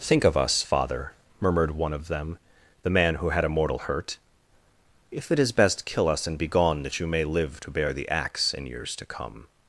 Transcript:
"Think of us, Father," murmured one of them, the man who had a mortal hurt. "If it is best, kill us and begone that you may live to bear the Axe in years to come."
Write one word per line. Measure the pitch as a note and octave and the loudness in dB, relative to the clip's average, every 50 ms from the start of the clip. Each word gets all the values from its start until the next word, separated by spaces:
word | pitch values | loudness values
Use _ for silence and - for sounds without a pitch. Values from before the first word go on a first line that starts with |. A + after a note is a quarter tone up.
"Think | - - E3 D3+ - | 2 4 2 6 6
of | F#2 D2 | 4 4
us, | C#2 C2+ - - - - | 4 2 2 2 0 2
Father," | - - C2+ C2 C2 B1+ C2 C2+ - - _ _ _ _ _ | 2 2 2 2 0 -2 -6 -6 -10 -14 _ _ _ _ _
murmured | G2 F#2 F2 E2+ E2 D#2 | 0 2 4 4 2 2
one | D2+ D#2 D#2+ D#2 D2+ | 0 -2 -2 -2 -2
of | D2+ D#2 | -6 -6
them, | - E2 D2+ D2+ D#2 F2 - _ _ _ _ _ _ _ _ | -6 -6 -4 -4 -8 -10 -12 _ _ _ _ _ _ _ _
the | _ F2+ | _ 2
man | F#2 F#2 E2+ E2+ D#2+ | 4 4 4 4 2
who | D2+ F2+ E2 | 0 -2 0
had | D2+ E2+ D#2 | 2 2 0
a | D#2 | 2
mortal | D#2 D#2+ D#2 C#2+ C#2 - | 2 0 0 0 -2 -4
hurt. | - - C#2+ C#2+ - - - - _ _ _ _ _ _ _ _ _ _ _ _ _ _ _ _ _ _ | -4 -4 -4 -4 -4 -8 -14 -14 _ _ _ _ _ _ _ _ _ _ _ _ _ _ _ _ _ _
"If | - - - - | -10 -10 -4 0
it | E3+ D3 | 2 2
is | C3+ A#2 | 2 2
best, | A2+ - G#2 F#2+ - - - | 6 4 4 4 4 -2 -8
kill | - - A2+ F#2+ D#2+ | -6 -2 0 2 2
us | D2+ - - | 2 0 -2
and | E2 D#2+ D2+ | -6 -4 -4
begone | E2 D#2 - F2+ F2 E2 D2+ D2+ C#2 | -4 0 2 4 4 4 2 0 -4
that | C2+ - - | -6 -6 -4
you | F2 | -2
may | E2 E2 D#2+ D#2 | -2 0 0 0
live | D2+ D#2 E2+ D#2+ D2 - - | 0 0 0 -2 -2 -6 -12
to | - - | -14 -6
bear | C#2+ D#2 D2+ D2 | -4 -2 -2 -2
the | C2+ C#2+ - - | -2 -4 -4 -4
Axe | D2+ D#2+ C#2 - - - - - - | -4 -4 -4 -6 -4 -4 -4 -4 -4
in | - C#2 | -6 -10
years | B1+ B1 B1 - - - | -10 -10 -10 -10 -10 -10
to | - - | -12 -12
come." | _ - - A#1+ A1+ - - - _ _ _ _ | _ -10 -10 -10 -12 -12 -18 -20 _ _ _ _